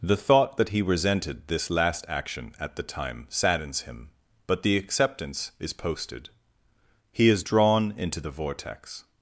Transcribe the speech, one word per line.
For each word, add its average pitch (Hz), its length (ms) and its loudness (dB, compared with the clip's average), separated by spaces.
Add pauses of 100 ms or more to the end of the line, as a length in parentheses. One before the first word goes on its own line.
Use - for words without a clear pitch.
The 98 140 4
thought 135 400 4
that 113 120 2
he 104 120 0
resented 90 640 0
this 80 220 -4
last 85 380 0
action 67 520 -8
at 78 160 -8
the - 60 -6
time 65 480 -8
saddens 78 520 -2
him, 58 280 -14 (380)
but 92 160 -2
the 101 120 4
acceptance 98 840 -2
is 82 140 -8
posted. - 560 -8 (840)
He 113 180 6
is 98 140 4
drawn 107 560 4
into 85 240 -4
the 76 100 -8
vortex. - 760 -10 (160)